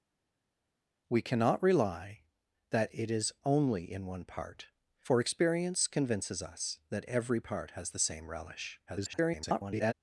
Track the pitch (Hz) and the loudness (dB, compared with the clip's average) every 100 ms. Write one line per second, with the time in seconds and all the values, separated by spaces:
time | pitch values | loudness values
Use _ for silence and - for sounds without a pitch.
0 | _ _ _ _ _ _ _ _ _ _ | _ _ _ _ _ _ _ _ _ _
1 | _ 120 - 117 117 - 185 180 104 85 | _ 2 2 4 4 6 4 4 2 -2
2 | 98 104 _ _ _ _ _ 110 110 - | -12 -16 _ _ _ _ _ 0 0 -2
3 | 110 113 107 - 139 143 139 98 82 95 | -2 0 -2 -2 2 4 4 0 -2 -8
4 | 95 92 87 - - - - _ _ _ | -6 -8 -8 -10 -10 -12 -20 _ _ _
5 | - 120 120 - 170 170 180 180 - 156 | 2 4 4 2 2 2 0 0 0 2
6 | 131 104 - 92 82 - - - _ 104 | 2 0 -2 -8 -8 -8 -8 -8 _ -6
7 | - 123 117 113 - 98 80 - 85 - | -2 -2 0 -2 -2 -6 -6 -8 -8 -2
8 | - 80 80 80 80 - - - - 98 | -2 -2 -10 -10 -10 -10 -12 -12 -8 -6
9 | 98 - 165 165 - - 202 214 - - | -4 -2 -2 -2 -2 -2 -2 0 0 0